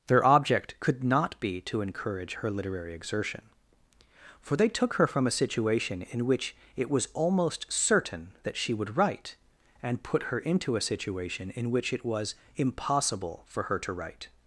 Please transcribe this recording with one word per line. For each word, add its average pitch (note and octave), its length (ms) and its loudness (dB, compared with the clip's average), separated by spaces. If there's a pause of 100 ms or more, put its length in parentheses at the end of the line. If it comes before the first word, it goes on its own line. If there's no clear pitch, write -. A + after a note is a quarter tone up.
Their B2+ 180 6
object C3+ 540 4
could C3 240 0
not C3+ 360 0
be F#2 220 -4
to A2 200 -4
encourage F#2+ 520 -6
her - 200 -4
literary F#2+ 440 -4
exertion; - 480 -4 (1000)
for - 160 -2
they A3 120 6
took A#3+ 260 0
her E3+ 120 6
from C3 200 2
a A#2+ 40 4
situation A2 720 0
in A#2+ 240 -4
which - 300 0 (200)
it B2+ 120 -2
was C3+ 260 0
almost F3 560 0
certain F#2 640 0 (120)
that G#2+ 120 -4
she - 160 -2
would G#2+ 240 -2
write, F3+ 400 0 (460)
and B2 200 -4
put - 220 0
her B2 140 -2
into D#3 380 2
a G2+ 40 2
situation F#2+ 680 -4
in A#2+ 200 -4
which A#2+ 220 0
it B2 120 -4
was G#2+ 300 -2 (220)
impossible A#2 920 -2
for - 160 -4
her F#2+ 160 0
to G2 140 -4
write. E2+ 360 -10 (180)